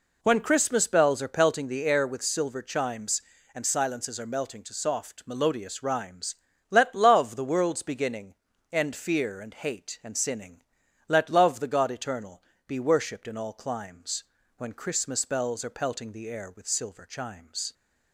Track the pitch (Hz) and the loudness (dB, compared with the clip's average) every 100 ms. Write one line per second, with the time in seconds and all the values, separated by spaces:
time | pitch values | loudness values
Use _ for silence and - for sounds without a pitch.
0 | _ _ 220 233 - 302 - 240 - 175 | _ _ 2 2 4 2 4 0 2 4
1 | 147 139 135 - 160 151 135 127 151 143 | 4 2 -4 2 2 2 -6 -2 2 2
2 | 135 127 - - 139 127 - 156 127 113 | 2 -2 -4 -2 -2 -4 -4 -2 -2 -4
3 | 107 - _ _ _ 123 117 147 135 123 | -4 -4 _ _ _ -6 -2 0 0 -2
4 | 120 110 117 135 131 110 - - 151 127 | -8 -8 -6 -4 -4 -10 -12 -4 -2 -2
5 | - - - 123 151 131 95 - 135 127 | -6 -18 -12 0 0 0 -8 -6 -2 -2
6 | 95 90 82 - _ _ _ 208 254 190 | -4 -10 -10 -10 _ _ _ 4 4 6
7 | 226 214 120 120 131 175 175 160 - 131 | 8 8 4 -4 0 2 2 0 -6 -2
8 | 135 113 98 _ _ _ _ 165 147 123 | -2 -2 -12 _ _ _ _ -2 -2 -4
9 | - 160 120 95 107 - 151 107 - - | -2 0 0 -4 -12 -8 -6 -6 -12 -14
10 | 117 104 - 117 92 85 _ _ _ _ | -8 -4 -2 -4 -10 -20 _ _ _ _
11 | - 160 156 170 180 120 135 143 131 120 | 2 2 6 6 6 4 -2 2 0 -2
12 | - 127 101 90 _ _ _ 131 127 156 | -6 -6 -8 -16 _ _ _ -4 4 2
13 | - 107 120 110 110 - 139 117 98 87 | 2 -10 -10 -8 -8 -8 -6 -6 -8 -14
14 | - - - _ _ _ 120 - - 165 | -8 -8 -8 _ _ _ -10 -8 -4 -4
15 | - 127 - 135 123 117 120 - 139 117 | -2 -4 -2 0 -2 -4 -8 -4 -4 -4
16 | 113 107 110 117 95 92 - - 113 92 | -10 -10 -10 -10 -10 -12 -4 -4 -4 -12
17 | 90 - 123 92 82 - - _ _ _ | -14 -10 -10 -12 -14 -10 -10 _ _ _
18 | _ | _